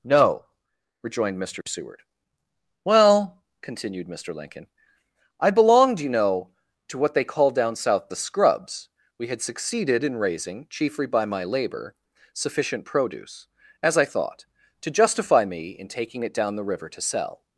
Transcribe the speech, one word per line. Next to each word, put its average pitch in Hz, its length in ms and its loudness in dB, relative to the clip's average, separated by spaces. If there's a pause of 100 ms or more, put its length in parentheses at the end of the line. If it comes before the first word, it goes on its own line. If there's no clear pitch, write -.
"No," 123 420 4 (580)
rejoined 107 340 -2
Mister 92 300 -8
Seward. - 340 -12 (840)
"Well," 208 600 4 (180)
continued 98 460 -8
Mister 87 260 -10
Lincoln, 76 320 -12 (720)
"I 185 120 2
belonged, 226 480 6
you 147 100 -4
know, 101 400 0 (380)
to - 100 -12
what 143 160 0
they 139 100 2
call 139 280 2
down 117 240 0
South 104 340 0
the 92 80 -12
'scrubs.' - 760 0 (260)
We 117 100 -8
had 120 160 -8
succeeded 135 600 -2
in 131 120 -4
raising, 95 520 -4
chiefly 143 380 -4
by 117 180 0
my 101 180 -6
labor, 98 540 -6 (360)
sufficient - 520 -6
produce, 104 640 -4 (340)
as 165 140 0
I 147 80 4
thought, - 400 -4 (380)
to 160 80 -6
justify 175 540 4
me 87 260 -8
in 98 180 -18
taking 117 340 -8
it 113 100 -6
down 104 220 -4
the 104 80 -8
river 87 260 -6
to - 120 -18
sell. - 420 -6 (160)